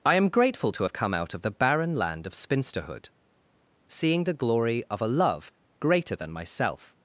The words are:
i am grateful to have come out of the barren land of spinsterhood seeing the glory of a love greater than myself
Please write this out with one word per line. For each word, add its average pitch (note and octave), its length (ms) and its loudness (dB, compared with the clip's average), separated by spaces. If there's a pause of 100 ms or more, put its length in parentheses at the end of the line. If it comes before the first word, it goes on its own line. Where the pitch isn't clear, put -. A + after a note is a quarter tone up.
i D#3+ 120 4
am F#3+ 140 4
grateful A#3+ 420 2
to F#2+ 140 0
have F#2 100 0
come G2+ 200 -2
out E2+ 220 -2
of F2 80 -10
the A2 80 -2
barren D3+ 460 0
land E2 280 -2
of F#2 80 -8
spinsterhood F2 760 -4 (800)
seeing E3+ 340 0
the F3 100 0
glory A#2 560 0
of G2+ 140 -4
a A2 60 0
love A#2+ 420 0 (300)
greater E3 340 0
than D#2+ 160 -8
myself E2+ 640 -6 (100)